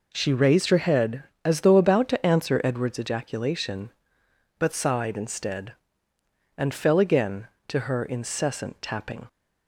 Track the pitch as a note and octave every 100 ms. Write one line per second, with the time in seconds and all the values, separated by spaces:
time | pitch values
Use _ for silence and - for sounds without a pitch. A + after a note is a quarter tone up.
0 | _ - D#3 B2+ C3+ E3+ - F3 - C#3
1 | A2+ A#2 - _ E3 D#3+ F#3+ F#3+ F#3 G3
2 | B3+ B3+ F3+ E3 - C3 C3 A#2+ B2 -
3 | A#2 A#2 - A2+ B2 E3 - G2 G#2 _
4 | _ _ _ _ _ _ D#3+ - D3 B2
5 | A2+ G#2+ A2 - G#2+ F#2+ G2 - _ _
6 | _ _ _ _ _ - C#3 - D#3+ E3
7 | G3 D3+ G#2 G2 G#2+ _ - C#3+ A#2+ B2+
8 | - A#2+ A2+ - D3 - - - - G#2+
9 | - - - _ _ _